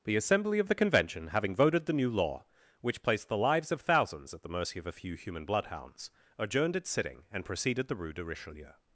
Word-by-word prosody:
The 105 Hz, -, 0 dB
Assembly 200 Hz, -, +3 dB
of 210 Hz, -2 st, +2 dB
the 215 Hz, -, +3 dB
Convention 85 Hz, -, +3 dB
having 100 Hz, +1 st, -1 dB
voted 155 Hz, -, +5 dB
the 165 Hz, -, 0 dB
new 130 Hz, -4 st, +2 dB
law 110 Hz, -4 st, -1 dB, 0.4 s
which 120 Hz, -2 st, -3 dB
placed 105 Hz, -2 st, +1 dB
the 110 Hz, -, 0 dB
lives 155 Hz, +9 st, +2 dB
of 170 Hz, -, 0 dB
thousands 70 Hz, -, +2 dB
at -, -, -14 dB
the -, -, -14 dB
mercy 90 Hz, +1 st, -4 dB
of 90 Hz, -, -13 dB
a -, -, -4 dB
few 90 Hz, 0 st, -10 dB
human 80 Hz, -2 st, -10 dB
bloodhounds, -, -, -4 dB, 0.3 s
adjourned 160 Hz, +7 st, +1 dB
its 185 Hz, -, -3 dB
sitting -, -, -3 dB
and -, -, -6 dB
proceeded 130 Hz, 0 st, -1 dB
the -, -, -3 dB
Rue 80 Hz, -2 st, -8 dB
de 90 Hz, +2 st, -9 dB
Richelieu. 75 Hz, -3 st, -11 dB
110 Hz, 220 wpm, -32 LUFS, -, 0.4 s, voted